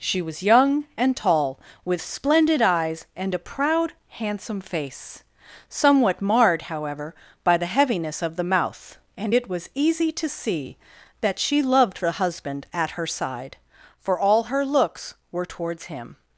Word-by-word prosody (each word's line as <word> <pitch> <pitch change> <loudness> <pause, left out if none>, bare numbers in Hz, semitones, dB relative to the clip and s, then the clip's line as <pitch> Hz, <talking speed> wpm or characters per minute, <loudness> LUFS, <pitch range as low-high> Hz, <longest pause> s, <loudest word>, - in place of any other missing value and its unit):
She 185 - 0
was 160 -2 -6
young 270 +8 +5
and 260 +2 +2
tall, 150 - +1 0.3
with 180 -1 -1
splendid 310 - +2
eyes 165 -6 +1
and 190 0 -3
a - - -2
proud, 315 - -1 0.2
handsome 210 -1 -5
face, 165 -8 -7 0.5
somewhat 270 -10 +4
marred, 205 -5 +4
however, 150 -1 -6 0.3
by 175 -1 +5
the 175 0 -3
heaviness 180 - 0
of 165 -1 -3
the 175 - -2
mouth, 180 -1 -1 0.2
and 220 +3 -1
it 245 -3 +2
was 175 -2 -6
easy 320 +3 +1
to 315 -1 -3
see - - -5 0.4
that - - 0
she 290 0 +2
loved 260 -6 +3
the 170 -2 0
husband 165 -7 -4
at 165 -2 -1
her 170 -1 -5
side, 130 -4 -5 0.4
for 185 -1 0
all 210 +3 +4
her 275 +4 -1
looks 295 - 0 0.2
were 180 +1 -3
towards 170 -1 -7
him. 145 -8 -11
190 Hz, 160 wpm, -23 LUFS, 165-265 Hz, 0.5 s, young